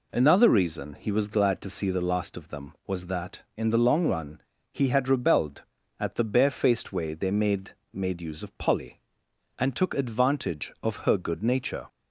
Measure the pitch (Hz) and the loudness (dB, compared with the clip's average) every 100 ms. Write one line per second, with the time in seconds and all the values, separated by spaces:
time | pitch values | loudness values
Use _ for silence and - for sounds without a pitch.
0 | _ 120 131 190 226 113 87 76 73 76 | _ 2 4 6 6 6 2 -2 -8 -6
1 | - 104 104 107 101 95 98 - 98 92 | -2 -2 0 2 2 0 -2 -2 0 0
2 | 90 90 - 90 78 71 71 - - 95 | 0 -2 -4 -12 -10 -10 -10 -14 -6 -6
3 | 87 92 90 - _ - 113 117 120 156 | -2 -4 -4 -12 _ -4 0 2 4 2
4 | 175 85 76 78 _ _ _ - 139 139 | 0 -2 -4 -14 _ _ _ -2 2 2
5 | 127 131 123 143 76 - - _ _ _ | 2 0 4 2 0 -8 -20 _ _ _
6 | 104 - 113 117 139 - 135 120 - 92 | -4 -2 0 2 2 2 2 2 -2 -4
7 | 80 80 92 104 104 101 98 - _ 95 | -4 -2 0 2 2 0 -4 -20 _ -4
8 | 92 85 82 78 104 _ - 98 64 _ | -4 -2 -6 -6 -10 _ 0 0 -2 _
9 | _ _ _ _ _ - 131 127 185 147 | _ _ _ _ _ -4 -4 0 -2 0
10 | 127 110 127 143 - 76 - - 113 - | -4 0 0 2 -4 -4 -8 -4 -4 -2
11 | - 104 87 82 113 131 - 65 58 _ | 0 0 0 -2 0 0 -2 -8 -10 _
12 | _ | _